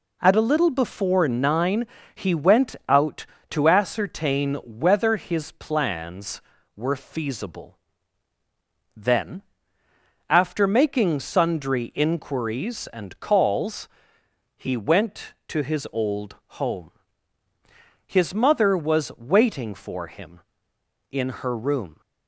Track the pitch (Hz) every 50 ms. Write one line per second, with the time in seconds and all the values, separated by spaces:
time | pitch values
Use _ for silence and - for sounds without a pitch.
0 | _ _ _ _ - 180 190 214 226 226 285 311 339 339 254 269 247 - - -
1 | 202 185 185 185 170 135 117 120 135 143 156 165 170 185 196 226 240 - - -
2 | - - _ - - 190 175 156 139 180 208 247 269 - - - _ - 135 143
3 | 151 156 - - - _ - _ _ _ - 156 143 156 175 202 196 - - -
4 | 208 - - - 160 143 139 139 143 139 139 135 - 120 107 110 139 175 202 185
5 | 226 220 220 185 - - 175 160 151 - - _ - - 156 156 143 110 90 82
6 | 82 85 87 95 101 - - - _ _ _ _ _ _ _ 101 113 131 139 135
7 | - - - 165 156 143 127 - 107 87 78 87 78 69 _ _ _ _ _ _
8 | _ _ _ _ _ _ _ _ _ _ _ _ _ _ _ _ _ _ _ 110
9 | 101 117 123 107 82 82 135 196 _ _ _ _ _ _ _ _ _ _ _ _
10 | _ _ _ _ _ _ 147 175 185 - - - 208 196 202 240 302 294 - 262
11 | 214 175 156 139 - - - 196 170 170 170 156 135 139 135 123 120 - _ -
12 | 151 160 170 156 - - 143 127 117 110 110 123 170 233 233 - - - - 113
13 | 104 95 - _ - - 208 196 143 104 101 113 160 220 - - - _ _ _
14 | _ _ _ _ _ _ _ _ _ _ _ _ - 135 127 117 98 123 160 190
15 | 226 214 _ - - - _ _ _ - - 156 135 127 156 147 - 110 - 113
16 | 110 104 101 104 104 101 - _ _ _ - - 147 123 107 92 85 - _ _
17 | _ _ _ _ _ _ _ _ _ _ _ _ _ _ _ - - _ _ _
18 | _ _ - 185 175 - 180 208 233 285 302 233 220 196 196 175 147 151 156 160
19 | 143 - - - 117 123 170 208 254 233 - 139 120 110 101 - - 107 90 90
20 | 87 87 - - 85 80 87 87 _ _ _ _ _ _ _ _ _ _ _ _
21 | _ _ - 135 127 131 127 - - 127 123 113 110 139 143 131 101 82 76 _
22 | _ _ _ _ _